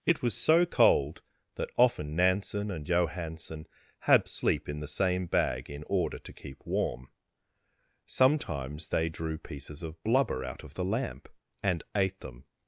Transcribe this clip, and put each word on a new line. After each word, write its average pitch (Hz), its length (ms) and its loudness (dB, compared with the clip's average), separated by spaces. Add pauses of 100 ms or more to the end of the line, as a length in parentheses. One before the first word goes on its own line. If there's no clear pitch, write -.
It - 160 2
was 120 120 0
so 170 320 4
cold 85 560 4 (340)
that - 220 -4
often 78 380 2
Nansen 98 560 0
and 78 140 -6
Johansen 82 800 -2 (340)
had 135 260 4
sleep 87 420 0
in 76 120 -2
the 76 60 -4
same 92 380 0
bag 73 440 0
in 73 180 -8
order 90 320 0
to - 140 -12
keep - 320 -10
warm. 80 440 -2 (960)
Sometimes 78 840 0
they 82 200 2
drew 80 280 -2
pieces 76 460 -8
of 80 200 -8
blubber 110 420 0
out - 180 -8
of 69 120 -12
the 92 100 -2
lamp 95 440 -4 (340)
and 90 200 0 (120)
ate 98 260 0
them. 64 240 -10 (240)